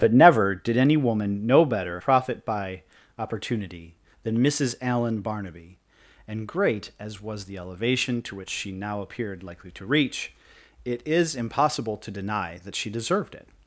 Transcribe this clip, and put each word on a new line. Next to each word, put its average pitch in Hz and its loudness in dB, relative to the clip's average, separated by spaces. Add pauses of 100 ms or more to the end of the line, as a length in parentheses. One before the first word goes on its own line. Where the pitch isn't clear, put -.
But 110 4
never 120 8
did 113 0
any 143 6
woman 104 0
know 135 6
better 92 -2
profit 127 0
by 95 -4 (380)
opportunity 95 -6 (300)
than 113 0
Missus 135 2
Allen 120 0
Barnaby, 92 -8 (500)
and 110 -8
great 139 0 (100)
as 107 -12
was 107 -8
the 95 -12
elevation 113 0
to - -12
which 95 -12
she - -8
now 104 -6
appeared 98 -8
likely 90 -16
to 95 -16
reach, 131 0 (540)
it 120 -4
is 160 0
impossible 117 0
to - -12
deny 95 -6
that 98 -12
she - -6
deserved 117 -4
it. - -20 (140)